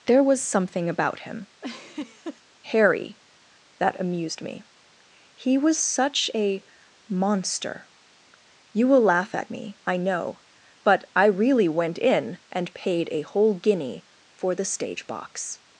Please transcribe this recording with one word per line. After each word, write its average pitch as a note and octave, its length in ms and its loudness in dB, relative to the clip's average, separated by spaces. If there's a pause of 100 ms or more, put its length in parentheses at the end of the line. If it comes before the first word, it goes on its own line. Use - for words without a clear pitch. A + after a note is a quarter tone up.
There C4 160 6
was C4+ 180 4
something F3+ 480 -2
about E3 320 -2
him, - 240 -12 (1160)
Harry, - 540 0 (640)
that - 220 0
amused F3 400 -6
me. - 240 -12 (680)
He C4 240 0
was D#4 200 2
such - 580 -2
a G3+ 300 -2 (440)
monster. F#3+ 800 -2 (840)
You A#3+ 160 2
will C4+ 120 6
laugh F#3 320 2
at - 160 -6
me, - 280 -12 (100)
I F#3 80 0
know, F3+ 460 -4 (420)
but G3 220 4 (100)
I F#3 120 6
really G#3+ 420 4
went E3 280 -2
in E3+ 420 0 (120)
and F3+ 220 -6
paid E3+ 380 -2
a D3+ 100 -4
whole G#3 340 2
guinea F3 500 -2 (300)
for F#3 180 -2
the F#3+ 120 -4
stage - 420 -8
box. - 540 -12 (200)